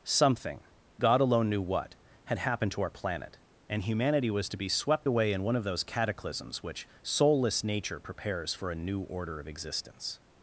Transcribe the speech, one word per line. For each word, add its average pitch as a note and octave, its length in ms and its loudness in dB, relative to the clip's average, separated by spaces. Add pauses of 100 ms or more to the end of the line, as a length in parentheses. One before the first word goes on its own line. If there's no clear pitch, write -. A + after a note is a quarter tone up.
Something, A#2+ 600 2 (360)
God A#2+ 220 6
alone A#2+ 280 6
knew G#2 120 2
what, F2+ 340 -2 (300)
had A2 140 -2
happened A2+ 340 0
to - 80 -2
our F2+ 80 0
planet, - 500 -6 (300)
and G#2+ 140 -2
humanity A#2+ 460 2
was G2+ 200 0
to - 80 -6
be F#2+ 100 -4
swept D3 420 0
away A2+ 260 2
in F#2+ 100 0
one A#2 140 0
of A2 80 -2
those F#2 180 -2
cataclysms F#2 800 -4
which - 260 -10 (140)
soulless C#3+ 640 2
Nature G#2 340 -2
prepares F2+ 560 -6
for F2+ 160 -4
a E2 40 -4
new F#2+ 260 -2
order E2 400 -6
of D2 60 -12
existence. - 760 -10 (220)